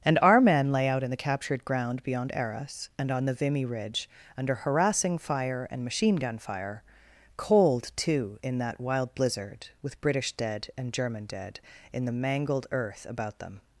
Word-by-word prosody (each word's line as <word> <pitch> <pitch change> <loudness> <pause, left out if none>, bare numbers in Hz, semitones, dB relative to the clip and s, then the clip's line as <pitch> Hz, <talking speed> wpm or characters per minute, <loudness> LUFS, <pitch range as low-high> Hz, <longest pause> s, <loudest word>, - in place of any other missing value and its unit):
And 155 0 +6
our 215 +7 +10
men 145 - +6
lay 135 0 +3
out 130 0 +1
in 130 - -3
the 130 - -3
captured 135 -1 -2
ground 130 -1 -2
beyond 130 0 -3
Arras 125 +3 -5
and 135 -2 -2
on 130 0 0
the 135 - +1
Vimy 140 +1 0
Ridge, 110 -2 -4 0.3
under 130 +1 -1
harassing 175 - +2
fire 130 -5 -3
and 125 - -7
machine 205 - +3
gun 125 -8 -3
fire, 100 +1 -8 0.5
cold, 170 - +5
too, 125 -10 -1
in 130 -1 -3
that 120 -1 -4
wild 130 0 -2
blizzard, 110 -6 -2
with 140 -2 -9
British 140 -4 0
dead 110 -2 -4
and 125 -2 -7
German 115 -4 -3
dead 105 - -10 0.3
in 125 +1 -3
the 120 - -2
mangled 135 +2 -1
earth 115 -7 -4
about 110 -3 -7
them. 100 +1 -13
130 Hz, 180 wpm, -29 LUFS, 120-140 Hz, 0.5 s, our